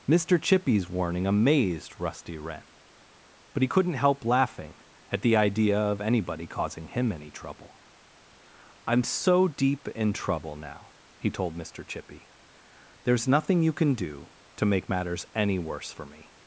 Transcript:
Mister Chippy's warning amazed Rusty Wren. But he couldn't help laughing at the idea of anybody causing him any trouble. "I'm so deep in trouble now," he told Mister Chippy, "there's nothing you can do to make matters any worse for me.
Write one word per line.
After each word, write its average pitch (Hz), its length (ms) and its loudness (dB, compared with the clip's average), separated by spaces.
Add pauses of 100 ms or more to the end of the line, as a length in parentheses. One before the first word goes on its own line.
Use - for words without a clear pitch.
Mister 170 320 4
Chippy's 127 500 2
warning 90 380 0
amazed 104 720 2
Rusty 82 380 -6
Wren. 78 260 -10 (880)
But 123 80 0
he 131 60 4
couldn't 175 300 0
help 139 280 2
laughing 117 520 0 (360)
at 107 100 -2
the 113 140 4
idea 104 420 4
of 104 220 0
anybody 85 480 -2
causing 82 400 -6
him 123 240 -2
any 76 180 -10
trouble. - 520 -16 (1040)
"I'm 123 160 2
so 180 460 2
deep 139 400 -2
in 107 240 0
trouble 80 420 -4
now," 76 380 -14 (240)
he 107 120 -2
told 87 240 -4
Mister 82 300 -10
Chippy, - 480 -14 (720)
"there's 123 240 2
nothing 156 340 4
you 160 120 4
can 147 200 2
do 78 380 -6 (240)
to 107 100 0
make 98 220 2
matters 90 460 -2
any 101 260 0
worse 78 320 -8
for - 160 -12
me. 73 280 -20 (140)